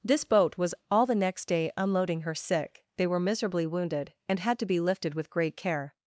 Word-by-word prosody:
This 285 +4 +3
boat 210 -3 +4
was 175 -1 0 0.2
all 220 +4 +6
the 255 - +1
next 185 -3 0
day 165 -3 0
unloading 185 -3 +1
her 160 0 -4
sick; 160 0 -3
they 185 - +2
were 180 0 +1
miserably 190 -3 0
wounded, 165 -4 -3
and 190 0 0
had 240 +5 +1
to 235 - -3
be 185 -4 +1
lifted 175 -2 -1
with 160 0 -5
great 165 -3 -1
care. 145 -6 -3
180 Hz, 215 wpm, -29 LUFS, 165-195 Hz, 0.2 s, all